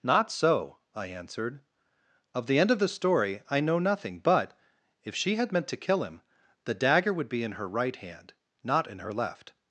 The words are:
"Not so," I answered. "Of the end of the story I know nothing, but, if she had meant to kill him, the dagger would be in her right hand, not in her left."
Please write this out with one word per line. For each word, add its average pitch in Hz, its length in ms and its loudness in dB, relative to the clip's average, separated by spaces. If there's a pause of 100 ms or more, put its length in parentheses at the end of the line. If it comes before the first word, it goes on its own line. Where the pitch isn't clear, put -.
"Not 185 280 4
so," 110 480 2 (160)
I 101 120 -6
answered. 110 540 -8 (720)
"Of 120 140 -4
the 135 100 4
end 190 140 6
of 233 80 2
the 196 80 2
story 113 640 0
I 139 80 2
know 156 180 2
nothing, 175 420 -2
but, 143 380 2 (460)
if 107 100 -8
she 202 220 -2
had 226 160 -2
meant 175 160 0
to 127 100 -6
kill 190 260 0
him, 85 180 -10 (420)
the 120 100 -4
dagger 151 400 4
would 151 160 -4
be 117 140 -2
in 110 80 -4
her 98 180 -6
right 120 280 -2
hand, 85 360 -16 (300)
not 139 240 0
in 101 100 -12
her 101 160 -8
left." 107 400 -6 (160)